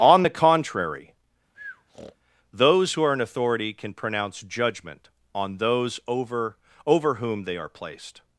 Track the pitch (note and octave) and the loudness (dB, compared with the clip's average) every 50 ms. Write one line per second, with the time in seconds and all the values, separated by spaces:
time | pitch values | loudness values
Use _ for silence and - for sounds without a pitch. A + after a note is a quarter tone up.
0 | A2+ C#3 E3+ F#3 F3+ E3 - - D#3+ D#3+ E3 D#3+ C#3+ - - G2+ F2 D#2+ D2 C#2+ | 10 8 8 8 6 2 2 4 4 4 4 4 0 -4 -4 -4 -4 -4 -6 -10
1 | D2+ - _ _ _ _ _ _ _ _ _ - C6+ C6+ - _ _ _ _ - | -14 -20 _ _ _ _ _ _ _ _ _ -20 -18 -18 -18 _ _ _ _ -20
2 | - - _ _ _ _ _ _ _ _ - G2 B2+ D3 F3+ F#3 F#3 - - D#3+ | -20 -20 _ _ _ _ _ _ _ _ 0 4 4 6 6 4 2 0 0 0
3 | D#3+ D3 C#3 C3 A#2 A2 - B2+ B2 A#2+ A#2 A2+ G#2+ G#2+ G#2 - - G#2+ F#2+ - | 0 0 0 0 -4 -4 -2 -2 0 0 0 -2 -2 -6 -8 -10 -12 -12 -12 -8
4 | - A2 G#2+ G#2 G#2 G2+ - - - F#2+ - A2+ A#2+ A#2 F#2+ - - F2 C#2+ _ | -8 -4 -4 -4 -4 -6 -8 -14 -16 -12 -4 -2 -2 -2 -2 -6 -16 -18 -18 _
5 | _ _ _ _ _ _ _ G2 G2 G2 G2 F#2+ A2 A2+ A#2+ B2 B2 B2 - - | _ _ _ _ _ _ _ -6 -4 -4 -4 -2 0 0 0 0 -2 -4 -6 -10
6 | _ - B2 B2+ B2+ A2+ B2 A#2 A2+ A2 - _ _ _ _ _ - D3 D#3 E3+ | _ -6 -4 -4 -4 -4 -4 -4 -4 -6 -8 _ _ _ _ _ 0 2 2 2
7 | D3 D3+ C3 - A#2+ A#2 A2 G#2 F#2+ F#2 F2 F2 D#2+ D2+ _ - F#2 D#2+ C#2+ - | 2 0 -2 -2 -4 -4 -4 -6 -6 -8 -8 -8 -10 -12 _ -14 -14 -14 -14 -16
8 | - - _ - _ _ _ | -18 -20 _ -20 _ _ _